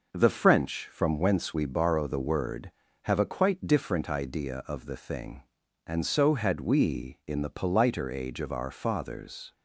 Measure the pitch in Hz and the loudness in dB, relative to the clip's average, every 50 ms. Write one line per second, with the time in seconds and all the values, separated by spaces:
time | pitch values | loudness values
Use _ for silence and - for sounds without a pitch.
0 | _ _ - 87 113 113 - - - 196 147 87 69 - - - - - - - | _ _ 2 4 4 4 4 6 6 6 6 6 4 0 -6 -12 -12 -14 -2 0
1 | 95 80 78 76 87 101 101 87 - - - 78 76 69 65 80 82 87 82 78 | 2 2 2 4 4 4 4 2 0 -2 -2 -2 -2 0 0 2 2 4 2 2
2 | 76 67 65 69 65 71 80 73 64 57 57 58 - - _ _ _ _ _ _ | 0 0 -2 -2 0 0 0 0 0 -2 -6 -8 -10 -14 _ _ _ _ _ _
3 | _ - 101 104 104 - - - 185 202 185 - - 87 147 139 - - 95 80 | _ 0 2 2 2 0 2 0 2 2 2 -2 2 2 2 2 4 0 -2 -2
4 | 67 - 76 71 71 65 64 80 71 67 65 67 - - 76 67 55 62 67 - | 0 -2 -2 -2 -4 -4 -4 -4 -4 -4 -6 -8 -6 -6 -8 -8 -6 -8 -10 -10
5 | - - 76 64 55 55 57 65 - _ _ _ _ _ _ _ _ - 82 82 | -6 -6 -6 -6 -6 -10 -12 -14 -18 _ _ _ _ _ _ _ _ -4 -2 -2
6 | 80 - - 151 143 151 156 120 104 98 85 73 67 82 135 156 120 80 67 62 | -2 0 2 2 4 4 2 2 2 0 0 0 0 0 2 2 2 2 0 -4
7 | 62 64 - _ _ - 76 71 73 71 - - 98 90 90 107 120 127 - 90 | -6 -10 -14 _ _ -4 -2 -2 -2 -4 -4 -4 -2 2 2 4 2 2 0 -2
8 | 71 64 64 67 65 65 64 76 76 67 71 62 62 69 - - - 117 107 90 | -6 -4 -4 -6 -6 -6 -6 -6 -6 -6 -4 -6 -6 -8 -8 -6 -4 -2 -2 -2
9 | 73 - 57 53 52 50 - - - - _ _ | -4 -6 -10 -10 -12 -14 -14 -16 -16 -18 _ _